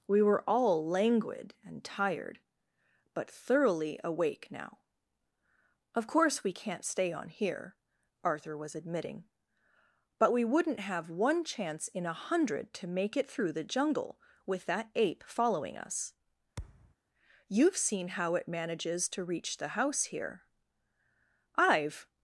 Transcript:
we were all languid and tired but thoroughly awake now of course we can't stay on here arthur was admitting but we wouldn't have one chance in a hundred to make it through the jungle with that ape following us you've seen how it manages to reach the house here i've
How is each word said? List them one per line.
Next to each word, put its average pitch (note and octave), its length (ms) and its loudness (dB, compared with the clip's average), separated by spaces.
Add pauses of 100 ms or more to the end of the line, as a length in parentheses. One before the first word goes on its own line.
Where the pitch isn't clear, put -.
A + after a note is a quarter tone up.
we G#3 140 6
were G#3 200 6
all G3 440 4
languid G#3 680 2 (100)
and D#3+ 200 -14
tired F#3+ 560 -4 (720)
but - 160 -4
thoroughly F#3 760 2
awake E3+ 460 0
now - 300 -12 (1120)
of A3+ 140 -4
course D#4 360 2
we F#3+ 100 -2
can't - 320 -8
stay F#3 260 -2
on - 180 -8
here - 460 -4 (480)
arthur D#3 340 -2
was D3+ 180 -10
admitting E3 500 -6 (920)
but A3 160 6
we A#3+ 120 4
wouldn't D4 340 2
have F3+ 300 -4
one C4 340 2
chance D#3+ 460 -6
in F3 160 -4
a E3 140 -4
hundred D#4 560 0
to - 120 -10
make F#3 300 0
it C4+ 120 -2
through F#3+ 220 -2
the D#3+ 120 -4
jungle C4 560 -2 (260)
with F#3 200 -4
that G#3+ 300 -4
ape G#3 280 2
following G#3+ 540 0
us - 360 -6 (1300)
you've C#4+ 280 4
seen F#3 320 -2
how F3 260 -2
it - 140 -2
manages E3+ 640 -4
to F#3+ 140 -6
reach E3+ 320 -4
the D3 120 -6
house C4 360 0
here F#2+ 400 -8 (1120)
i've F3+ 540 2 (160)